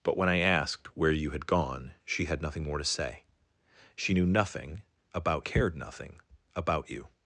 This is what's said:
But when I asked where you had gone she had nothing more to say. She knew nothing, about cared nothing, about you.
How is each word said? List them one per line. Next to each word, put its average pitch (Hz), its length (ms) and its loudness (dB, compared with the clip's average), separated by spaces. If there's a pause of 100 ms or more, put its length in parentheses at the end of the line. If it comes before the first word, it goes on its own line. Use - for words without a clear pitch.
But - 140 2
when 92 120 4
I 90 100 4
asked 87 480 0 (100)
where 80 140 4
you 78 200 0
had - 140 -8
gone 65 460 0 (140)
she - 200 -2
had 78 160 -2
nothing 78 220 -6
more 73 140 -4
to 73 60 -4
say. - 400 -4 (720)
She - 180 0
knew 92 140 6
nothing, 90 560 0 (320)
about 80 340 -2
cared 92 320 2
nothing, - 440 -12 (360)
about 82 340 -2
you. 60 180 -10 (180)